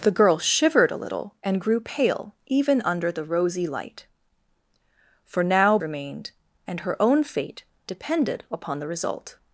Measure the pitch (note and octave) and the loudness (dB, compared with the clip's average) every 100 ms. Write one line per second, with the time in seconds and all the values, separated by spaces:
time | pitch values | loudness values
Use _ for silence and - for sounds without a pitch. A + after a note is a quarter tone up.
0 | G#3+ F#3 G#3 E3 - - D#4 D4+ E3 - | 2 6 4 4 0 2 4 4 2 0
1 | - - G3+ _ G3 F#3+ G#3+ A3+ A3+ - | -6 -8 -8 _ -4 -2 0 -2 -2 0
2 | A#3 - G#3 _ _ C4+ C#4 C4+ F#3 F3 | 0 0 -8 _ _ 0 2 2 0 -2
3 | E3+ E3+ D#3 E3+ F3 F3+ E3+ C3 - - | -2 -4 -2 0 0 0 -4 -6 -10 -16
4 | - _ _ _ _ _ _ _ _ _ | -20 _ _ _ _ _ _ _ _ _
5 | _ _ _ F3+ F3 F#3+ G3 G#3+ D#3+ D3 | _ _ _ -2 2 4 6 4 0 -8
6 | C#3+ C#3+ - _ _ _ - F3 - - | -8 -10 -14 _ _ _ -10 -6 -6 0
7 | A3 D4 D4 - D3 - _ _ - F#3 | 2 4 0 -4 -6 -12 _ _ -14 -12
8 | - E4 G#3 - - - - C#3+ D3 E3+ | -4 0 0 -2 -8 -10 -6 -6 -6 -4
9 | - - - - _ | -4 -4 -10 -20 _